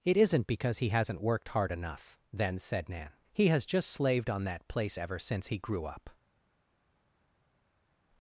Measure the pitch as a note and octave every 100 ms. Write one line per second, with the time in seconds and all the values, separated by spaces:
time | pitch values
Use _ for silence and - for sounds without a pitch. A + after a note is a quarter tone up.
0 | F3+ F#3 A3 D3 - A2+ B2+ A2 A2+ A2+
1 | A2 F#2+ A2 A2+ - A2 F#2+ F2 F2 D#2
2 | - - _ G2 G2 F#2 - G2+ E2+ F2
3 | D2+ _ _ - G3 D#3 - F#3 - -
4 | C3+ B2+ A#2+ G2+ G2 F2 _ A#2+ G#2 -
5 | E2+ F2+ - G2 - G#2 - G2 D2+ C#2
6 | - _ _ _ _ _ _ _ _ _
7 | _ _ _ _ _ _ _ _ _ _
8 | _ _